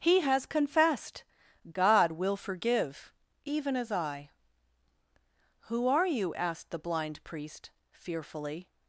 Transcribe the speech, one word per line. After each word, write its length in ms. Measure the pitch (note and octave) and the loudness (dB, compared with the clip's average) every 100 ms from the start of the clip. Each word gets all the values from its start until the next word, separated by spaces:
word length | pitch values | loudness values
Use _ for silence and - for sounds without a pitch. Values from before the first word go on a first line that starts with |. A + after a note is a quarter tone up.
"He 200 | E4 F#4 | 4 4
has 260 | C#4+ C4+ - | 4 0 0
confessed. 760 | D#4 D4 D#4+ E4 C#4 - - - _ _ _ E3+ | 0 2 4 4 2 -8 -16 -20 _ _ _ -10
God 420 | F3 F#3 A3 F3 | 2 6 6 4
will 260 | D#3+ F#3+ G3+ | 2 -2 -2
forgive, 760 | - F3+ A3+ A#3+ D3 C#3+ - _ _ _ | -4 -2 0 2 0 -6 -20 _ _ _
even 320 | - D4+ C#4 B3+ | -6 -4 -2 -2
as 160 | A3+ | -2
I". 380 | G3 D#3 C#3+ C#3+ _ _ _ _ _ _ _ _ _ _ _ _ _ - | -2 -2 -6 -12 _ _ _ _ _ _ _ _ _ _ _ _ _ -6
"Who 220 | A#3 B3+ | -2 2
are 180 | C#4+ F#4 | 2 2
you?" 280 | C4 F#3 - | 0 -2 -2
asked 340 | F3 D#3+ - | -4 -6 -8
the 80 | E3 | -8
blind 440 | E3+ D#3+ D#3 D3+ | -4 -4 -4 -8
priest, 480 | - D#3 D3+ - - _ _ | -10 -10 -10 -14 -20 _ _
fearfully. 760 | _ - E3 D3+ D#3 D3 D#3 F3+ _ | _ -8 -8 -8 -8 -8 -8 -12 _